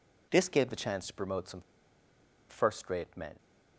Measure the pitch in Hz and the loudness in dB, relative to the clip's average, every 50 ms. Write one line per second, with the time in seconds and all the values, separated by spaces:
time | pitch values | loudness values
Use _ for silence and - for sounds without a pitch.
0 | _ _ _ _ _ _ - 175 185 - - 151 127 117 110 - - 107 101 95 | _ _ _ _ _ _ 4 4 4 6 2 2 2 2 -2 -6 -4 -4 -4 -4
1 | - - - - 101 95 95 92 87 - - 92 - _ _ _ _ _ _ _ | -6 -8 -8 -6 -4 -2 -2 -4 -4 -6 -14 -14 -14 _ _ _ _ _ _ _
2 | _ _ _ _ _ _ _ _ _ _ - - 120 107 - - - - 92 87 | _ _ _ _ _ _ _ _ _ _ 0 2 2 2 2 0 -6 -4 -4 -4
3 | 80 - - 92 80 73 - - _ _ _ _ _ _ _ | -4 -6 -10 -10 -10 -10 -12 -18 _ _ _ _ _ _ _